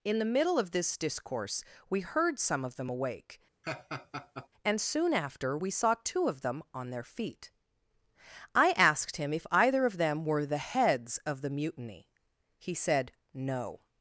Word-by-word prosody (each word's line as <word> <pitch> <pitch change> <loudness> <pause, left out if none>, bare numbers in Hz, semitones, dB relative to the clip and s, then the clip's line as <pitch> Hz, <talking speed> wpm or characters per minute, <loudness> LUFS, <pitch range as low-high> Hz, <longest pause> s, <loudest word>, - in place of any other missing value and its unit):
In 210 +1 0
the 220 - +1
middle 295 +10 +3
of 200 -8 +1
this 180 -1 0
discourse 155 -2 -4 0.2
we 195 +1 -1
heard 310 - 0
some 135 -2 +1
of 125 -1 -8
them 130 -1 -6
awake, 125 0 -6 1.3
and 210 +1 +2
soon 320 +8 +1
after 140 - -1
we 190 +5 -3
saw 230 +3 +3
two 340 +8 -1
of 135 - -3
them 135 +4 -3
on 125 -1 -7
their 120 -1 -7
feet. 225 - -9 1.0
I 350 - +8
asked 155 - +6
him 150 -2 -3
if 160 - -4
either 260 +8 +6
of 230 -8 +1
them 160 -2 +1
were 150 -1 +1
the 145 -1 -2
heads 125 - +2
of 145 -3 -4
the 145 - -3
mutiny? 140 - -7 0.5
He 180 -2 -6
said, 145 -6 +1 0.2
"No." 130 -2 -5
155 Hz, 165 wpm, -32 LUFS, 135-225 Hz, 1.3 s, I